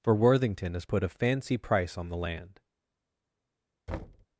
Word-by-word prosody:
For 115 - +5
Worthington 115 -6 +3
has 90 0 -7
put 100 +2 -2
a 95 - 0
fancy 130 +6 -1
price 90 -6 -1
on 85 -1 -8
the 85 - -7
land. 85 +2 -8
95 Hz, 135 wpm, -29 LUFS, 85-120 Hz, -, For